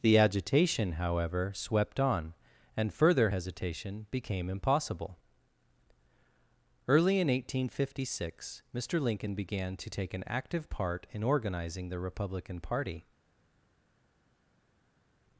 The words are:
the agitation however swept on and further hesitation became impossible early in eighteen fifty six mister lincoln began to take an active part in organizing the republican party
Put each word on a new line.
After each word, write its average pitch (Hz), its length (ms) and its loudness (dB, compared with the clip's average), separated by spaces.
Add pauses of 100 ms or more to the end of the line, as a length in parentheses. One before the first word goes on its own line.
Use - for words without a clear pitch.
the 110 160 8
agitation 107 760 4
however 87 600 0
swept - 460 0
on 92 340 0 (420)
and 110 180 -2
further 147 360 4
hesitation 92 840 -4
became 95 380 -4
impossible 98 720 -2 (1700)
early 175 320 6
in 175 100 4
eighteen 127 400 0
fifty 131 580 -4
six - 360 -14 (100)
mister 139 280 -2
lincoln 107 340 -2
began 95 420 -4
to - 140 -12
take 98 240 -4
an 92 140 -6
active 151 440 -6
part 90 440 -4
in 104 120 -4
organizing 92 680 -2
the 90 100 -6
republican 92 600 -6
party 104 460 -6 (2250)